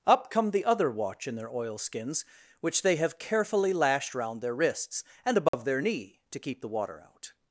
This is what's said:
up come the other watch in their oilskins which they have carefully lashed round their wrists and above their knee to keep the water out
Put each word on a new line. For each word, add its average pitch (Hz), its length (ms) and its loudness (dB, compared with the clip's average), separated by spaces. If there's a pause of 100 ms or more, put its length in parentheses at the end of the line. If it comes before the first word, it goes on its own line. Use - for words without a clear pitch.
up - 220 6
come 220 220 0
the 196 140 0
other 185 240 4
watch 107 380 -4
in 120 80 -6
their 113 140 -8
oilskins 117 760 -6 (340)
which 160 220 -2
they 185 140 4
have 160 240 0
carefully 208 540 0
lashed 139 420 2
round 117 260 -4
their 120 140 -4
wrists - 480 -2 (220)
and 247 120 2
above 143 280 2
their 135 160 2
knee 143 400 -4 (120)
to - 80 -8
keep - 240 -8
the 120 60 -8
water 98 340 -4
out - 320 -20 (180)